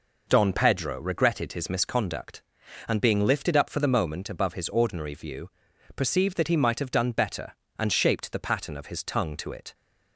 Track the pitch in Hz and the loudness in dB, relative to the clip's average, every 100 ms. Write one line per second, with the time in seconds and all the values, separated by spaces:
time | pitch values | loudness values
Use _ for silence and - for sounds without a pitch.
0 | _ _ _ 120 101 - 127 95 78 65 | _ _ _ 4 4 4 2 2 -2 -4
1 | 82 87 127 - 80 87 - 92 - 123 | -4 2 2 0 -6 -6 -4 -4 0 0
2 | 98 71 - - _ _ - - - 107 | -2 -4 -8 -18 _ _ -20 -14 -2 2
3 | 117 104 104 143 - 143 - 147 139 123 | 4 4 4 4 4 2 2 0 2 2
4 | 85 80 - 87 95 92 82 104 117 87 | 2 -2 -8 -2 -2 -2 -2 0 0 0
5 | 76 71 80 67 85 _ _ _ - - | -6 -6 -8 -8 -10 _ _ _ -20 -6
6 | 139 180 190 180 160 165 123 117 135 127 | 0 2 2 0 2 4 2 2 0 0
7 | 123 117 107 - - - _ - 107 - | 2 0 -2 -4 -10 -14 _ -2 0 2
8 | 156 98 - 98 - 107 - 73 - 87 | 2 0 -4 -8 -2 -2 -2 -8 -8 -8
9 | - 120 82 73 76 60 - - _ _ | -4 -2 -2 -4 -6 -8 -12 -20 _ _
10 | _ | _